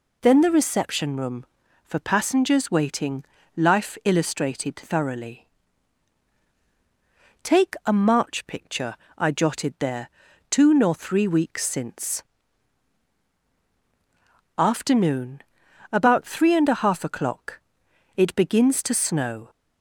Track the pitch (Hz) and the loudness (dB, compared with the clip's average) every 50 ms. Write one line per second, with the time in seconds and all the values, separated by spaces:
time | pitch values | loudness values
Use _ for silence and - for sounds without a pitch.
0 | _ _ _ _ - 240 262 285 320 349 330 311 - - - 208 - - - - | _ _ _ _ 4 6 6 6 6 6 4 2 0 0 -4 -4 -4 -4 -6 -6
1 | 160 147 139 135 131 127 123 120 127 _ _ _ _ _ _ _ _ _ - 156 | -4 -4 -4 -4 -6 -6 -8 -10 -14 _ _ _ _ _ _ _ _ _ -8 -8
2 | _ - - 208 202 - - 262 262 - 285 277 - - 180 156 151 139 - - | _ -2 -2 -2 -2 0 0 0 2 2 0 0 0 0 -2 -2 -2 -2 -6 -8
3 | 147 139 139 135 - _ _ _ _ _ _ 165 160 170 185 208 202 - - - | -6 -6 -6 -8 -12 _ _ _ _ _ _ 0 2 2 2 2 -2 -6 -16 -6
4 | _ 208 180 170 156 - - - 156 135 127 - - 143 - - - - 170 160 | _ 0 0 0 0 -2 -6 -6 -6 -6 -6 -6 -10 -10 -10 -10 -10 -4 -4 -2
5 | 147 135 127 120 117 117 117 - _ _ _ _ _ _ _ _ _ _ _ _ | -2 -4 -6 -8 -12 -14 -16 -20 _ _ _ _ _ _ _ _ _ _ _ _
6 | _ _ _ _ _ _ _ _ _ _ _ _ _ _ _ _ _ _ _ _ | _ _ _ _ _ _ _ _ _ _ _ _ _ _ _ _ _ _ _ _
7 | _ _ _ _ _ _ _ _ _ - 320 370 381 _ - - _ - 208 202 | _ _ _ _ _ _ _ _ _ 2 2 2 2 _ -4 -8 _ 0 0 2
8 | 196 214 233 240 - - - - - - - - _ _ - - 131 117 - _ | 2 4 2 2 0 -2 -8 -12 -10 -10 -14 -14 _ _ -10 -8 -8 -8 -10 _
9 | _ _ _ _ 175 156 143 - 165 156 143 - - 143 - _ 147 131 123 120 | _ _ _ _ -2 -2 0 0 -2 -2 -2 -4 -8 -8 -6 _ -6 -6 -6 -8
10 | 117 - _ _ _ _ _ _ _ _ - - 285 302 311 285 233 175 160 - | -12 -14 _ _ _ _ _ _ _ _ 2 4 4 6 6 4 4 2 0 -2
11 | - - 185 196 208 202 165 160 165 - _ - - - - 139 123 117 - - | -6 -2 0 0 0 2 0 0 0 -2 _ -8 -8 -6 -6 -6 -8 -8 -10 -12
12 | - - - - _ _ _ _ _ _ _ _ _ _ _ _ _ _ _ _ | -8 -8 -8 -8 _ _ _ _ _ _ _ _ _ _ _ _ _ _ _ _
13 | _ _ _ _ _ _ _ _ _ _ _ _ _ _ _ _ _ _ _ _ | _ _ _ _ _ _ _ _ _ _ _ _ _ _ _ _ _ _ _ _
14 | _ _ _ _ _ _ _ _ _ _ _ - 165 202 240 - - - 269 233 | _ _ _ _ _ _ _ _ _ _ _ 0 0 2 0 -2 0 2 2 4
15 | 190 160 139 131 127 123 135 143 _ _ _ _ _ _ _ _ - - - 208 | 4 2 0 -2 -6 -8 -14 -18 _ _ _ _ _ _ _ _ -14 -4 -2 2
16 | 214 247 240 - - - - - 311 330 339 330 302 285 240 - - 208 185 - | 4 4 4 2 -2 -8 -2 2 2 4 4 4 4 2 2 2 0 0 0 0
17 | - 160 - - 147 123 - _ _ - - _ _ _ _ _ _ _ _ _ | -6 -8 -6 -4 -4 -4 -4 _ _ -20 -20 _ _ _ _ _ _ _ _ _
18 | _ _ _ - 185 180 - - 185 - - 214 240 262 262 - - - 240 - | _ _ _ 0 0 2 2 0 0 2 2 2 4 4 2 0 -4 -4 -4 -2
19 | - - 175 151 127 120 117 110 113 - _ _ _ _ _ _ | -2 -2 -2 -2 -2 -4 -6 -10 -14 -20 _ _ _ _ _ _